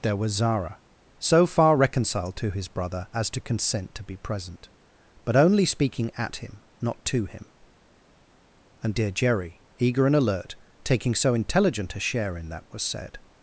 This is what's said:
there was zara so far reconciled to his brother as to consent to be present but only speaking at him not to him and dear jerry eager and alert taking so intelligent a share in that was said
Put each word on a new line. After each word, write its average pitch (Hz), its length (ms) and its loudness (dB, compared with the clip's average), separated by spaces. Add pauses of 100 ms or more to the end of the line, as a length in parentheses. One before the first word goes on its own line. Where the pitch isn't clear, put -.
there 107 140 0
was 104 180 -2
zara 107 480 -2 (380)
so 170 260 6
far 156 320 6
reconciled 113 640 0
to 107 140 -2
his 92 180 -6
brother 90 440 -6
as 113 180 -2
to 135 100 -6
consent - 540 -4
to - 80 -12
be 95 140 -12
present 90 520 -8 (560)
but 113 100 0
only 185 300 6
speaking - 520 -2
at - 200 -6
him - 280 -16 (160)
not - 260 -6
to 117 180 0
him - 280 -14 (1300)
and 107 140 -2
dear 107 160 0
jerry 95 520 -2 (140)
eager 127 300 2
and 143 80 4
alert 104 400 0 (300)
taking 120 300 2
so 127 200 2
intelligent 117 600 0
a 104 40 -8
share 101 380 -4
in 80 120 -10
that 80 220 -10
was 101 120 -10
said - 360 -10 (240)